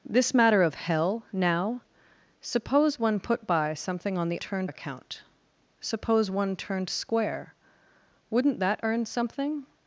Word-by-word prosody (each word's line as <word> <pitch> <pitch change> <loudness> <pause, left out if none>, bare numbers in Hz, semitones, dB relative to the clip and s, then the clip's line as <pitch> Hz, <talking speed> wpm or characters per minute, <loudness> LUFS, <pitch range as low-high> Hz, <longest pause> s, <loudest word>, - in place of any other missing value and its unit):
This 250 +3 +2
matter 225 -5 +7
of 160 -5 +3
hell, 175 +7 0
now? 190 +5 0 0.6
Suppose 285 +4 +2
one 220 -2 +2
put 235 +3 -2
by 155 -5 +1
something 180 +4 -4
on 170 -1 -1
the 170 - -3
turned 190 -2 -4
account? - - -10 0.6
Suppose 220 -1 +1
one 195 0 -1
turned 185 -1 -4
square? 225 -1 -2 0.7
Wouldn't 255 +4 +2
that 190 +3 +1
earn 225 +1 0
something? 275 +6 -3
215 Hz, 135 wpm, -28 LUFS, 185-235 Hz, 0.7 s, matter